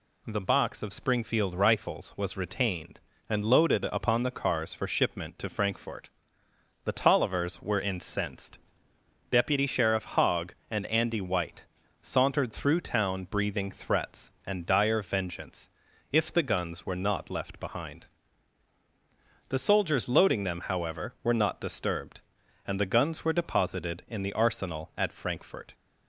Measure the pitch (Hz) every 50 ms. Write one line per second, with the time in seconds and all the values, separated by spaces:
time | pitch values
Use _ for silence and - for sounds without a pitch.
0 | _ _ _ _ _ 117 104 107 95 95 131 139 123 117 - - - 101 - -
1 | - 135 123 123 113 - 113 110 104 92 87 90 98 110 117 104 - 87 80 80
2 | - - - - 101 95 - 98 92 - - - 131 113 92 82 78 - - -
3 | _ _ _ _ _ _ 110 104 104 110 123 147 165 156 123 101 95 87 - 101
4 | - - 113 117 123 127 - - - 95 85 80 80 - - - 98 - - -
5 | 131 - - 98 82 80 - - - 95 - - 101 101 95 - - - 69 57
6 | - - _ _ _ _ _ _ _ _ _ _ _ _ _ _ _ 110 - -
7 | - 160 190 185 131 98 92 90 87 87 - - - 101 104 98 - 101 95 87
8 | - - - 98 90 78 65 - - - - - _ _ _ _ _ _ _ _
9 | _ _ _ _ _ _ - 120 120 - 147 135 139 135 - - 120 110 110 110
10 | - - - - 139 101 87 85 87 - - _ _ _ 113 107 98 - 110 113
11 | 117 117 113 107 95 90 92 90 82 80 - - - _ _ _ _ _ _ _
12 | - - - 131 131 139 - 147 131 117 - - - 139 156 175 - - - 113
13 | 104 95 95 95 92 - - 101 101 104 98 104 98 98 - - - - 107 90
14 | 76 - - - - - _ _ _ 104 95 90 85 - 95 98 104 110 113 110
15 | 101 - - 98 95 87 - - 78 67 - - - - _ _ _ _ _ _
16 | _ _ - 156 - - - 170 156 120 107 90 87 85 85 - - 98 90 92
17 | 95 104 98 73 - - 92 82 - - - - - 80 - 90 82 76 71 71
18 | - _ _ _ _ _ _ _ _ _ _ _ _ _ _ _ _ _ _ _
19 | _ _ _ _ _ _ _ _ _ _ - 131 - - 208 214 196 156 156 123
20 | - - 127 156 190 190 135 104 98 92 85 85 - - 95 90 85 82 80 82
21 | 87 113 - _ - 117 120 113 107 95 - _ - 92 - - - 107 92 78
22 | 69 - - - _ _ _ _ _ _ _ _ _ - 98 95 101 95 107 117
23 | 139 165 160 - - 160 156 175 - - - 104 92 - - 92 82 85 85 87
24 | - _ 117 101 95 98 - 104 113 117 - - 98 87 82 78 80 - _ -
25 | 98 87 - - - 104 113 80 - - - - - - - _ _ _ _ _
26 | _